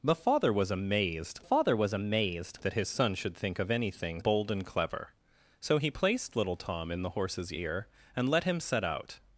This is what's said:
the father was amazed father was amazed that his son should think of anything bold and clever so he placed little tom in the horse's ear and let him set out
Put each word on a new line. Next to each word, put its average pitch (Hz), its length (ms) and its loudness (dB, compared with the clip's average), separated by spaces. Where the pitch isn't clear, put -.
the 156 120 4
father - 360 4
was 101 200 2
amazed 95 720 0
father 254 340 2
was 107 180 2
amazed 101 680 -2
that 95 120 0
his 104 120 0
son 107 280 0
should 90 200 -4
think 95 240 -4
of 98 120 -2
anything 95 500 -2
bold 107 320 2
and 98 160 -2
clever - 440 -2
so 151 180 2
he 147 120 0
placed - 460 0
little 92 220 2
tom 82 340 -4
in 87 100 -2
the 90 80 -2
horse's 90 420 -4
ear 85 360 -4
and 127 140 0
let 160 160 2
him 180 160 0
set 113 240 -2
out 78 340 -4